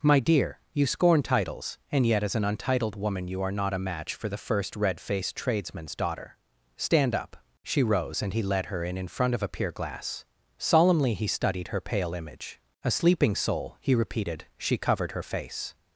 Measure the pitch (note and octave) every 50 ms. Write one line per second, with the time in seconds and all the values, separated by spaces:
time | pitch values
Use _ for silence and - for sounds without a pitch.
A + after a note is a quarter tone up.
0 | - D3 D3 C#3 A#2+ E3 E3 B2+ F#2+ D2 - _ _ _ _ D3 C#3+ C3+ - -
1 | F3+ F3 E3+ D3+ - - C3 A2+ F#2 E2 D2 - - - - _ _ _ - C#3
2 | B2 A#2 A2 G#2 G2+ G2 - A2+ G#2 G2+ G#2 - - - C3 B2 A#2 A2 - G2+
3 | G2+ G#2+ G2 F#2 F2+ F2+ F#2 F#2 F#2+ F#2+ G2 G#2 G2 G2 G2 F#2+ F#2+ F#2+ F2 D#2+
4 | D#2 - - - - G#2 G2 - - - A2+ G2+ G2 - - G#2 G#2 G2 F2+ -
5 | - - G#2+ G2 F#2+ - - - - B2 A2+ G#2 F#2 - - E2+ D#2+ D2+ - -
6 | G2+ E2+ E2 - - - - _ _ _ _ _ _ _ _ - - - E3 D3+
7 | C#3 B2+ A2 G2 - - - - _ _ _ _ _ - - D3 B2+ A2 G#2+ F#2
8 | D#2 - D#2 - G#2 G2 F#2+ A#2 G2+ F#2+ G2 F#2+ F2+ - G2+ F2 E2+ F2 F2+ F#2
9 | F#2 F2+ - - B2+ B2+ B2 A2+ G#2 F#2 - - G#2+ F2 D#2 - E2 D2 C2 -
10 | - - - - - _ _ _ _ _ _ _ - - - D#3 F3 F#3 F3 D#3+
11 | C#3 B2 G#2+ F2 A2 G2+ - - - G#2 F2+ F#2 F2 - - F#2+ _ - A#2+ G#2
12 | F2+ E2+ F2 F2 D#2+ D#2+ - - - - - _ _ _ _ _ - A#2+ - -
13 | - E3+ F3+ - D3 A2+ F#2 - - - F#2 D#2 C#2 - - _ _ - C3 A#2
14 | A2+ _ - A#2 G2 E2+ E2 D#2 - _ _ _ - - B2+ - - - A2 -
15 | F#2 D#2+ - F2+ E2 - - F2 C#2+ B1+ - - - - - _ _ _ _